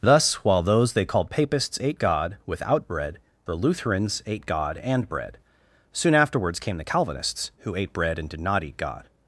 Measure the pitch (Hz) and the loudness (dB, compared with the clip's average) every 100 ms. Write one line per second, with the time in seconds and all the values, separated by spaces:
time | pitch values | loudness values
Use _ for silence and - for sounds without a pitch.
0 | 107 151 - - 107 92 87 110 120 110 | 8 6 6 0 2 4 4 4 4 0
1 | 92 107 85 - 147 143 - - 131 - | 0 0 0 -2 0 0 -2 -4 -4 0
2 | 98 78 85 101 - 82 - 156 - 80 | 0 0 -2 -8 -10 -6 0 0 0 -6
3 | 73 76 _ _ - 85 127 180 117 95 | -6 -8 _ _ -8 -2 0 0 0 0
4 | 104 - - 107 - 80 76 78 127 127 | 0 -4 -6 -8 -4 -2 -2 -4 -2 -2
5 | 113 71 55 - _ _ _ _ _ - | -2 -6 -8 -14 _ _ _ _ _ -2
6 | 170 151 147 131 90 85 - 87 78 170 | 4 4 4 2 -2 -2 -6 -6 -2 -2
7 | 151 65 - - - _ 110 90 95 - | -2 -4 -6 -6 -10 _ -6 -4 -4 0
8 | 82 82 78 80 90 98 76 - 73 60 | 0 0 -6 -4 -2 -2 -2 -6 -8 -8
9 | - _ | -16 _